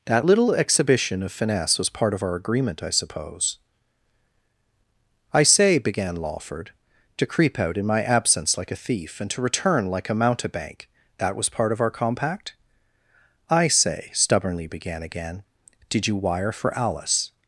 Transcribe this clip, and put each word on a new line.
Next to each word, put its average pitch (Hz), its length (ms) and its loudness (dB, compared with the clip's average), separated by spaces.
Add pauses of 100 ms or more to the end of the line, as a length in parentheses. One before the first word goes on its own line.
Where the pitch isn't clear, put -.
'That 120 200 2
little 208 320 4
exhibition 135 680 2
of 92 100 -6
finesse 107 440 0
was 95 120 -2
part 107 260 0
of 95 80 -4
our 90 120 -2
agreement, 107 480 -2
I 85 80 -6
suppose?' 82 680 -6 (1700)
'I 151 100 6
say,' 185 360 6
began 98 360 -2
Lawford. 78 560 -8 (460)
'To - 100 2
creep - 320 2
out 87 180 0
in 101 80 -2
my 107 180 2
absence 117 540 2
like 92 140 -8
a 98 80 -8
thief, 95 400 -6
and 101 120 -6
to - 100 -4
return 123 460 2
like 92 220 -4
a 113 60 0
mountebank; 113 760 -2 (280)
that 98 180 -2
was 107 140 -4
part 113 240 0
of 110 80 -2
our 113 100 2
compact?' 123 640 -4 (960)
'I 165 160 6
say,' - 460 0
stubbornly 90 560 0
began 82 340 -10
again, 85 400 -10 (460)
'did 107 180 0
you 110 80 0
wire 95 380 -2
for - 260 -2
Alice? 98 540 -4 (140)